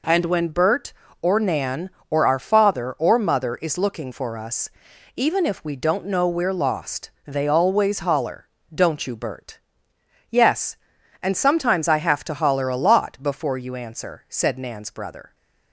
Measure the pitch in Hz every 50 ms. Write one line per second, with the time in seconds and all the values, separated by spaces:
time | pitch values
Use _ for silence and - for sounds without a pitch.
0 | - 160 170 170 170 165 175 170 170 165 151 175 180 196 240 277 - - - _
1 | _ _ - _ - 175 196 220 220 196 160 147 135 127 127 147 180 190 _ _
2 | _ _ 156 160 131 120 131 127 - - 220 220 220 202 - 131 120 127 - _
3 | 156 175 220 240 214 180 147 127 123 120 120 - - 156 - 175 190 202 - -
4 | 143 131 120 - 135 117 113 113 110 113 - - - - _ _ _ - - -
5 | - - _ - 262 302 339 392 349 269 196 - _ 156 143 127 139 156 170 196
6 | - 196 196 180 180 175 170 175 175 185 190 180 151 131 113 90 78 - - -
7 | - - _ _ _ - 135 143 143 147 147 165 180 185 190 208 202 196 202 -
8 | 170 180 160 139 123 104 - - _ _ _ _ _ _ 160 147 180 170 151 143
9 | - 135 120 110 120 110 85 - _ - - _ _ _ _ _ _ _ _ _
10 | _ _ _ _ _ _ 226 240 233 165 117 - - - - _ _ _ _ _
11 | _ _ _ _ - 190 190 - - 277 320 320 - 247 202 165 151 165 156 151
12 | 151 175 147 - - - 147 - 160 143 135 135 131 131 127 127 143 190 233 196
13 | - - - - 135 147 135 - - 147 131 131 123 127 127 127 120 117 117 -
14 | - 95 78 - _ _ - - - 151 123 131 131 123 113 104 107 - _ -
15 | 104 87 - 71 - _ _ _ _ _ _ _ _ _